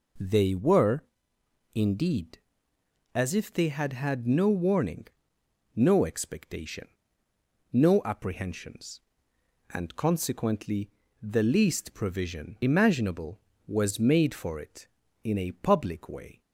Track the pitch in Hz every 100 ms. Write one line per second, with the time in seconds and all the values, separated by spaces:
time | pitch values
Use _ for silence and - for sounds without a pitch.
0 | _ - 95 104 98 92 123 190 107 135
1 | _ _ _ _ _ _ _ 113 104 98
2 | 175 127 82 - _ _ _ _ _ _
3 | _ 120 131 202 - - 165 139 143 123
4 | 143 131 120 143 202 196 175 196 101 80
5 | - _ _ _ _ _ _ - 139 196
6 | 82 - - - - 85 80 - - _
7 | _ _ _ _ _ _ _ 123 160 202
8 | - 104 98 87 92 85 - - - -
9 | _ _ _ _ _ _ _ - 85 -
10 | 151 170 - 123 113 107 - 104 104 _
11 | _ _ 110 113 110 180 208 - - -
12 | 104 92 87 85 82 98 127 160 226 143
13 | 101 85 80 104 _ _ - 104 104 101
14 | 113 160 156 - 90 78 - - - _
15 | _ _ 113 101 90 - - 196 95 80
16 | - 69 - - _